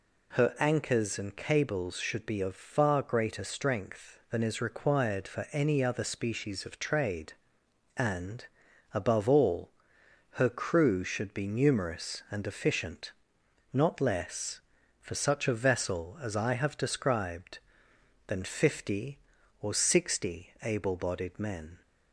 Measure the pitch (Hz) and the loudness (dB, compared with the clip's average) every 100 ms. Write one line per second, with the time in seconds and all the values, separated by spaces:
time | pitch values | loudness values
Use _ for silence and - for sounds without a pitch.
0 | _ _ _ - 123 - 151 156 - 120 | _ _ _ 2 2 4 2 2 2 2
1 | 101 - 101 - - 151 139 98 90 - | 2 -4 -8 -8 2 2 2 -2 -4 -4
2 | - 113 - 107 95 - - - 147 143 | -4 -4 -4 -2 -2 -4 -4 2 4 4
3 | 120 117 110 - 95 - 143 117 92 - | 2 0 0 -4 -8 -2 -2 -2 -4 -16
4 | - - _ 117 113 - 113 - 147 143 | -18 -20 _ 0 0 -2 -6 -2 2 2
5 | 120 98 - - - 147 147 147 127 117 | 2 0 -4 -8 -6 0 2 2 2 0
6 | 110 - 117 107 110 95 - - - 151 | -4 -4 -4 -4 -6 -8 -10 -8 0 0
7 | 123 85 76 - _ _ _ _ _ - | 0 -2 -8 -18 _ _ _ _ _ -2
8 | 120 90 92 120 - _ _ _ _ 110 | 0 0 -6 -10 -14 _ _ _ _ 0
9 | 98 110 104 147 113 87 87 _ _ _ | 2 4 6 6 6 2 -6 _ _ _
10 | _ _ _ - 127 - - 170 143 92 | _ _ _ 0 0 0 2 4 4 4
11 | 90 - 98 - 101 110 147 120 85 82 | -2 -4 -6 -4 -4 2 4 4 0 -6
12 | - - - 104 101 - 160 - 85 - | -10 -12 -8 -6 -6 -2 -2 -2 -6 -10
13 | - _ _ _ _ _ _ 131 165 - | -16 _ _ _ _ _ _ 2 2 2
14 | 131 92 - - - - _ _ _ _ | 0 0 -4 -8 -10 -10 _ _ _ _
15 | - - - 143 - 113 131 117 - 90 | -8 -2 0 2 0 4 4 4 2 -4
16 | 82 107 127 104 117 120 143 - - - | -4 -8 -4 0 0 0 -2 -2 -4 0
17 | 139 117 92 85 - - _ _ _ _ | 0 0 -2 -6 -12 -20 _ _ _ _
18 | _ _ - 95 92 - 156 - - 101 | _ _ -6 -4 -4 2 2 2 -4 -4
19 | 131 139 _ _ _ _ 104 101 - 175 | -6 -12 _ _ _ _ -4 0 4 2
20 | - - 98 85 - - 120 107 98 90 | 2 -4 -4 -6 -14 -10 -4 -2 0 -2
21 | 92 90 92 - 107 92 78 87 _ _ | -2 -2 -6 -6 -6 -6 -10 -18 _ _
22 | _ | _